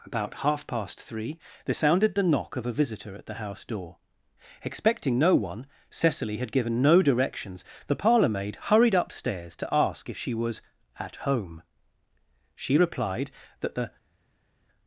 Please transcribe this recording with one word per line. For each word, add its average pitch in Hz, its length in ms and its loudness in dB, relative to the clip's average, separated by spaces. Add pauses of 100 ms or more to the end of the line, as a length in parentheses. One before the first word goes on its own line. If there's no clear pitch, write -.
About 107 300 -4
half 143 300 -2
past 107 340 -6
three 113 400 -8 (260)
there 127 100 0
sounded 180 420 2
the 202 80 0
knock 139 340 2
of 113 80 -4
a 120 80 -2
visitor 113 420 -2
at - 100 -16
the 104 100 -10
house 101 300 -8
door. 92 320 -6 (680)
Expecting 127 560 0
no 170 160 4
one, 104 320 -2 (240)
Cecily 110 460 0
had 117 160 -6
given 117 280 0
no 160 220 6
directions; 123 640 0 (220)
the 143 80 0
parlour 208 340 4
maid 101 260 -2
hurried 220 400 4
upstairs 92 640 -4
to - 140 -6
ask 123 380 0
if 110 80 -8
she - 160 -6
was 117 280 -2 (360)
"at 98 200 -8
home." 95 460 -4 (920)
She - 220 0
replied 131 560 0 (300)
that - 120 -4
the 123 180 -2 (960)